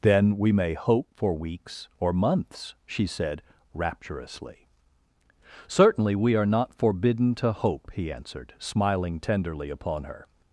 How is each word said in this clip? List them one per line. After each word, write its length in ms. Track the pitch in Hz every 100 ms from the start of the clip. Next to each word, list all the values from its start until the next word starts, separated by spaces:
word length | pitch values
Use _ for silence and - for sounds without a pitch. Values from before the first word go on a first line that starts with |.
"Then 340 | 110 101 101 101
we 140 | 107
may 220 | 101 87
hope 360 | 78 - 117 -
for 220 | _ 104
weeks 520 | 80 80 87 - - - _
or 120 | 87
months?" 640 | 90 110 190 87 - - - -
she 180 | -
said, 380 | 98 - 78 73 _ _ _
rapturously. 960 | 78 85 - - 71 62 - 60 - _ _ _ _ _ _ _ _ - - -
"Certainly 480 | - 208 - 107
we 200 | 101 117
are 120 | 110 104
not 260 | 110 127
forbidden 600 | - 113 92 120 117 123
to 160 | 117 120
hope," 400 | 107 110 73 -
he 180 | - 82
answered, 440 | 65 65 - 64 _
smiling 600 | - 104 101 98 87 82
tenderly 520 | - 101 85 78 71
upon 340 | 71 - 76
her. 240 | 67 - - _ _